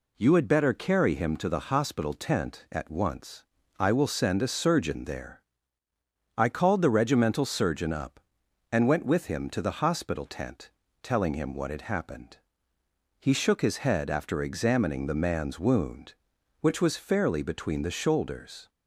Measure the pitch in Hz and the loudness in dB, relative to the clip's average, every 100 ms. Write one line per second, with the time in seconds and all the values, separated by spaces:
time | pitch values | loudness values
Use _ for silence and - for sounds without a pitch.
0 | _ _ 110 175 113 151 143 110 - 190 | _ _ 4 4 4 4 4 0 0 2
1 | 131 71 82 78 92 78 - 135 147 - | 4 2 0 0 -2 -4 0 -2 -2 -4
2 | 76 71 - 131 64 - _ 85 - 78 | -6 -6 -2 -2 -2 -10 _ -8 -6 -4
3 | 95 64 - - _ _ _ _ 98 120 | -2 -4 -14 -20 _ _ _ _ 2 2
4 | 147 - 107 98 127 - 165 165 76 62 | 0 0 0 0 -2 0 2 2 0 -6
5 | 67 65 62 - _ _ _ _ _ _ | -8 -10 -10 -20 _ _ _ _ _ _
6 | _ _ _ - 117 - 180 202 165 107 | _ _ _ 0 0 4 4 4 4 4
7 | 117 131 113 107 135 - 98 76 80 78 | 4 4 4 2 -2 0 0 0 -2 -4
8 | 67 _ _ _ _ _ _ 117 120 160 | -8 _ _ _ _ _ _ 2 4 2
9 | 120 175 - 76 69 - 90 - 151 170 | 2 -2 -2 -6 -4 -4 -4 0 -2 -2
10 | - 76 71 - 64 67 - _ _ _ | -4 -6 -6 -10 -10 -10 -20 _ _ _
11 | - 120 87 71 69 67 69 76 - 95 | -4 0 0 -2 -4 -6 -6 -8 -6 -6
12 | - 62 62 - _ _ _ _ _ _ | -6 -16 -16 -20 _ _ _ _ _ _
13 | _ _ 135 139 - 208 117 - 139 90 | _ _ 0 2 2 2 0 0 0 0
14 | 73 76 - 80 73 67 110 127 87 67 | 0 -4 -2 -4 -4 0 2 2 2 -2
15 | 69 76 87 82 73 65 98 123 67 62 | -2 0 0 0 -4 -2 0 2 0 -8
16 | - _ _ _ _ _ 160 - 170 - | -20 _ _ _ _ _ -2 2 0 -2
17 | - 196 170 78 71 82 - 73 82 - | -2 0 2 0 -4 -6 -4 -2 -2 -2
18 | 160 156 82 65 - - - _ | 0 0 -2 -8 -12 -20 -20 _